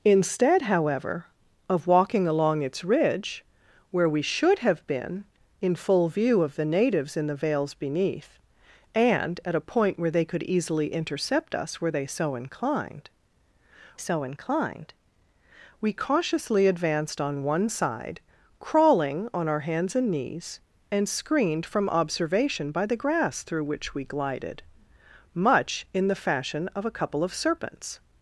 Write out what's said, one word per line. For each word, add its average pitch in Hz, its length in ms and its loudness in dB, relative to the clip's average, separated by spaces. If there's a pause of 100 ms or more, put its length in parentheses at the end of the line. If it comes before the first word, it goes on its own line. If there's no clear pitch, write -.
Instead 240 580 4
however 170 640 0 (420)
of 180 160 0
walking 180 420 4
along 156 360 2
its 135 200 -6
ridge, 190 640 0 (460)
where 175 180 4
we 151 140 0
should 370 360 2
have 190 280 0
been 170 380 -6 (360)
in 185 140 2
full 175 340 4
view 214 320 2
of 147 140 0
the 156 100 -2
natives 170 500 2
in 151 120 -2
the 147 80 -2
vales 143 400 -2
beneath, 151 640 -4 (560)
and 214 500 2
at 175 80 -2
a 156 80 0
point 208 380 0
where 170 100 0
they 165 160 2
could 165 180 -6
easily 160 480 0
intercept 165 600 -4
us - 260 -6
were 165 120 -2
they 139 160 -4
so 151 260 -4
inclined 143 760 -6 (880)
so 165 240 -4
inclined, 151 720 -4 (840)
we 214 140 0
cautiously 269 720 2
advanced 160 560 0
on 143 220 -2
one 165 260 0
side, 135 500 -4 (380)
crawling 208 720 4
on 170 160 -2
our 151 120 0
hands 165 340 -2
and 254 160 0
knees, 147 500 -6 (300)
and 202 180 2
screened 170 580 0
from 202 240 -2
observation 165 840 0
by 185 160 -2
the 240 80 0
grass 277 480 -2
through 160 200 -4
which 147 300 -6
we 139 100 -6
glided, 135 600 -6 (680)
much 180 640 0
in 190 140 2
the 196 80 0
fashion 151 540 -2
of 202 160 -8
a 226 120 -6
couple 151 260 -2
of 180 80 -4
serpents. - 680 -6 (220)